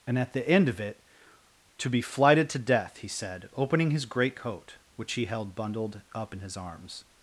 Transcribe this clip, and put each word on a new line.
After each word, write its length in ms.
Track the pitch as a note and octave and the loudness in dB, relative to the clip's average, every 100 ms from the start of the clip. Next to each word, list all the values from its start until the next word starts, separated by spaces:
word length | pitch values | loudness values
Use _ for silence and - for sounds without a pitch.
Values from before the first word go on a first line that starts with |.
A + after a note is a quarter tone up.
| - | 0
"And 100 | B2 | -2
at 160 | B2 | 0
the 140 | C3+ A#2+ | -2 4
end 200 | F#3 D3+ | 6 4
of 120 | F2+ | 0
it 200 | G#2 - _ _ - _ _ _ _ - | -8 -10 _ _ -20 _ _ _ _ -6
to 120 | C3 | 0
be 120 | A#2+ | 0
flighted 480 | - - C#3 D3+ D#3 | 0 6 8 8 4
to 80 | C#3 | -2
death!" 380 | A#2+ A#2+ F#2 - | 2 2 2 -14
he 100 | G2+ | -10
said, 420 | - G2+ F#2 - | -8 -8 -10 -10
opening 360 | - C3+ D#3+ D#3+ | -4 0 2 2
his 140 | D3+ | 0
great 300 | B2 B2 B2+ | -2 0 0
coat, 400 | - A#2+ F#2 - - _ | 0 -8 -8 -14 -20 _
which 180 | - A2+ | -12 -6
he 120 | - | -4
held 300 | G#2+ A2+ G2+ | -2 -4 -6
bundled 460 | F2+ G#2+ A2 A2 G#2 _ | -6 -6 -4 -6 -8 _
up 220 | A2+ G#2+ | -10 -8
in 80 | G2 | -10
his 160 | F#2+ F#2+ | -10 -10
arms. 480 | F2+ D#2+ F#2+ - - _ | -12 -14 -16 -18 -18 _